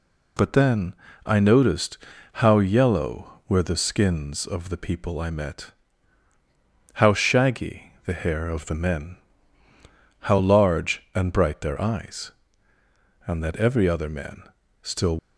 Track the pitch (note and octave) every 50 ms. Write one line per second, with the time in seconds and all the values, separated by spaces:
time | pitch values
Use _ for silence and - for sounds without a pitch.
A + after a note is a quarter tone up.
0 | _ _ _ _ _ _ _ - G2+ - - C#3 C#3 C3+ A#2+ G#2+ F#2 F2 - _
1 | - - - _ _ - G#2+ G#2 G2+ G2+ A2+ C3+ C3+ G#2+ D#2 D2 - - - -
2 | - - - - - _ _ - - A2 G#2+ G#2 G2+ F#2+ G2+ A#2+ C3 B2+ G#2 E2
3 | C#2 A#1 A1+ - - - - _ _ - G2+ F#2 E2+ - F2 - - - - -
4 | G#2 F#2+ F2 D#2 C#2+ C#2+ D2 - - - G2 F2 F2 F#2 F2+ - - - E2+ -
5 | - E2+ E2+ D2 E2 E2 E2 D2+ D2 C#2 - - - - _ _ _ _ _ _
6 | _ _ _ _ _ _ _ _ _ _ _ _ _ _ _ _ _ _ _ -
7 | A2+ G#2+ G2+ - - - - B2+ C3 C3+ A#2 - - E2 - - - - _ _
8 | _ - E2 - - F2+ D#2 D#2 E2 E2+ E2 D#2 - - D#2+ D#2+ E2+ F#2 F2 D2+
9 | D2 F2 F2+ _ _ _ _ _ _ _ _ _ _ _ _ _ - _ _ _
10 | _ _ _ _ - - G#2 G2 F#2+ F#2+ G2+ G#2+ G#2 F#2 E2+ E2 E2+ - - -
11 | _ _ _ - F#2 F2+ - G2+ F2 D2+ D2+ _ - D#2 C#2 - F#2 A2 A2+ E2
12 | - - - - - - _ _ _ _ _ _ _ _ _ _ _ _ _ _
13 | _ _ _ _ _ - E2+ D#2+ D#2+ E2 E2 - G#2+ A#2+ C3 B2 F#2+ F2 E2+ D#2+
14 | D#2 D2+ D#2 C#2+ C#2+ - - - - - _ _ _ _ _ _ _ - - -
15 | G#2 F2 E2 E2 _ _ _